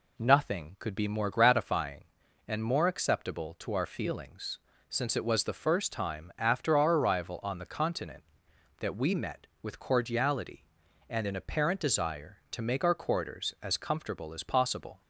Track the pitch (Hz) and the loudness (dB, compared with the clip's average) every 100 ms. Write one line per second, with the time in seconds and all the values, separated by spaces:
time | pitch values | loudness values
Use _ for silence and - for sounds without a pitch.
0 | _ - 117 143 - 95 78 92 110 98 | _ -4 6 6 6 -6 -6 -8 -6 -2
1 | 104 107 101 107 117 120 - 90 76 71 | -2 0 0 6 6 6 2 -2 -2 -8
2 | - _ _ _ - 110 113 135 175 - | -20 _ _ _ -8 -4 0 2 2 0
3 | - 110 - 85 80 82 - 98 90 - | 0 0 -2 -6 -6 -8 -4 -2 -2 -2
4 | 110 117 67 85 - - _ _ _ - | -4 -4 -10 -12 -10 -10 _ _ _ -4
5 | 120 123 107 113 - - 156 180 - - | -2 -2 0 0 0 -2 0 0 0 -4
6 | 87 78 87 - 113 127 - 151 151 165 | -4 -4 -10 -2 0 0 2 4 4 4
7 | 113 90 85 87 101 92 87 - 156 165 | 4 2 -2 -6 -6 -6 -8 -2 -2 -2
8 | 85 71 _ _ _ _ _ _ 104 95 | -8 -12 _ _ _ _ _ _ -4 0
9 | 139 190 95 - - _ 107 - - 127 | 0 2 -2 -6 -18 _ -10 -10 2 2
10 | 120 117 139 135 90 - _ _ _ _ | 2 0 2 0 -4 -12 _ _ _ _
11 | - 113 104 98 - - 156 196 139 - | -6 -2 0 -2 -2 0 0 0 0 2
12 | 82 76 78 - _ - 113 131 175 170 | 0 -4 -10 -18 _ -6 -2 0 0 0
13 | - 101 80 - - - 101 - - 156 | 0 0 0 -6 -8 -6 -6 -4 -2 -4
14 | - 92 78 80 - 131 127 90 110 110 | -2 -6 -6 -8 0 2 2 -2 -8 -16